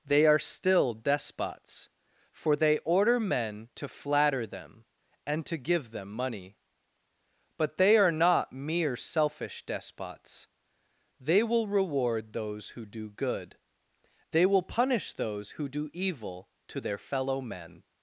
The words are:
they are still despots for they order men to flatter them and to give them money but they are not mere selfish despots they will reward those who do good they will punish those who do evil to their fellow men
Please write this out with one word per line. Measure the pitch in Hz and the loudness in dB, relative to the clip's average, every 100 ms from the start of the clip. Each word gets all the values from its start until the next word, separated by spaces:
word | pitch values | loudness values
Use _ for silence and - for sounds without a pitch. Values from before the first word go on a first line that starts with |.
they | - 143 | 4 4
are | 156 151 | 6 4
still | - - 185 190 135 | 2 0 2 4 2
despots | 110 127 143 - - 95 - - - - _ _ _ _ | 0 0 0 -2 -2 -6 -6 -8 -8 -8 _ _ _ _
for | - 160 | -4 0
they | 147 156 151 | 2 4 2
order | - 180 208 247 | 2 2 4 2
men | 208 135 110 104 113 | 2 0 -2 -6 -12
to | - 143 | -10 -10
flatter | - 139 143 147 135 110 | -8 0 4 4 2 -4
them | 95 78 98 _ _ _ _ | -8 -12 -20 _ _ _ _
and | - 156 | -4 -4
to | 151 160 | -4 -6
give | 127 175 117 | 0 -2 -2
them | 107 98 | -10 -8
money | 110 127 107 92 _ _ _ _ _ _ _ _ _ _ _ | -4 -4 -4 -10 _ _ _ _ _ _ _ _ _ _ _
but | 156 - | -2 4
they | 190 220 | 6 6
are | 185 | 4
not | 156 175 160 - | 4 4 4 0
mere | 131 143 147 156 | -8 -4 -2 0
selfish | 123 - 160 151 - 110 - | -2 -2 2 0 -2 -10 -8
despots | - 104 - - 90 80 - - - _ _ _ _ _ _ _ | -6 -6 -6 -8 -10 -10 -10 -10 -10 _ _ _ _ _ _ _
they | 131 185 | 2 2
will | 226 233 214 | 4 2 2
reward | 202 190 143 123 113 110 | 0 2 0 0 0 -4
those | 117 110 107 - | -6 -4 -4 -6
who | - | -8
do | 104 110 107 | -10 -8 -10
good | 104 131 107 90 - _ _ _ _ _ _ _ | -4 -2 -2 -6 -18 _ _ _ _ _ _ _
they | 160 | 2
will | 185 196 | 4 2
punish | - - 262 233 - | 0 0 2 2 -2
those | - 113 104 104 | -4 -4 -4 -6
who | - 143 | -6 -4
do | 143 151 | -4 -6
evil | 170 190 139 104 90 - _ - | -4 -4 -4 -8 -10 -14 _ -10
to | 143 | -6
their | 110 101 | -4 -4
fellow | - 135 135 135 | -4 -2 -2 -2
men | 127 92 85 85 _ _ | -4 -10 -12 -18 _ _